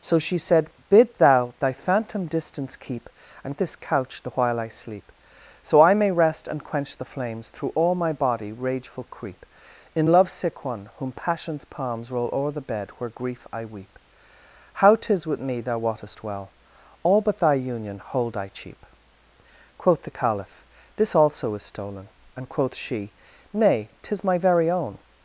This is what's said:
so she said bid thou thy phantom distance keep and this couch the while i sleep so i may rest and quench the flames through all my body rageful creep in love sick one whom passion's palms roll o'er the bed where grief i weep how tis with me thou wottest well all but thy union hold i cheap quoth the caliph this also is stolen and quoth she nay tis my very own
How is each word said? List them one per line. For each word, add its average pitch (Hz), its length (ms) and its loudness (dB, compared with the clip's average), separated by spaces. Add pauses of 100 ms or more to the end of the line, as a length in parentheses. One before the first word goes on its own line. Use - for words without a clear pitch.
so - 160 0
she 165 220 0
said 160 320 2 (180)
bid 240 280 6
thou 127 420 6
thy 131 140 -2
phantom 196 520 -2
distance 156 500 -4
keep - 340 -10 (340)
and 143 140 -8
this 175 180 -4
couch - 460 -4
the - 100 -10
while 120 280 0
i 113 100 -6
sleep - 420 -10 (520)
so 151 180 6
i 180 140 8
may 208 160 2
rest 165 360 2
and 151 160 -6
quench - 340 -6
the - 120 -10
flames 113 400 -8
through - 220 -6
all 175 240 0
my 170 180 -2
body 113 400 -2
rageful 127 520 -6
creep - 420 -14 (480)
in 160 140 2
love 180 220 6
sick - 360 -4
one 113 320 -8
whom 131 160 -8
passion's 160 500 -6
palms 120 480 -8
roll 120 220 -2
o'er 143 180 -2
the 147 100 -8
bed 107 360 -6
where 120 120 -6
grief 123 440 -8
i 117 100 -8
weep 107 340 -14 (760)
how 208 240 6
tis 202 280 -2
with 156 140 -2
me 127 220 -6
thou 117 180 -4
wottest 113 420 -6
well 98 320 -8 (500)
all 196 180 4
but 208 160 -2
thy 156 160 4
union 117 460 -4
hold 120 360 -4
i 98 140 -6
cheap - 360 -16 (920)
quoth 175 260 4
the - 80 -10
caliph 107 560 -4 (300)
this 214 180 0
also 147 400 4
is 104 80 -8
stolen 101 460 -10 (260)
and 127 140 -12
quoth 135 260 -2
she 107 380 -6 (400)
nay 160 380 2 (100)
tis 202 200 -6
my 185 160 0
very 170 320 4
own 156 300 -4 (260)